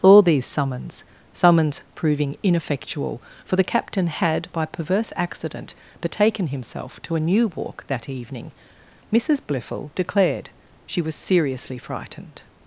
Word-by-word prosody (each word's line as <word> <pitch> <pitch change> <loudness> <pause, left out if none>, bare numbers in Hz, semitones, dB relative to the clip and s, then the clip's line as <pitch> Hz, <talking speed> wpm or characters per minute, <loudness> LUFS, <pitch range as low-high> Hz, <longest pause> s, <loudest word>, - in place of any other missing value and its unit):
All 200 +2 +12
these 150 -8 +3
summons 135 -4 -3 0.3
summons 165 -4 +4
proving 150 -2 0
ineffectual 165 - -1 0.2
(for 185 - -1
the 190 - +5
captain 195 -5 0
had, 165 0 0
by 160 -1 -1
perverse 185 +9 -2
accident, 175 0 -5 0.3
betaken 210 -6 +2
himself 130 -1 -7
to 165 - -3
a - - +1
new 200 +9 +3
walk 165 - -8
that 130 -3 -3
evening), 125 -2 -8 0.6
Missus 270 +6 +3
Blifil 140 +1 -5
declared 190 +1 +1 0.3
she 175 - -1
was 160 -1 -3
seriously 135 -8 +1
frightened. - - -10
165 Hz, 135 wpm, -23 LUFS, 140-190 Hz, 0.6 s, All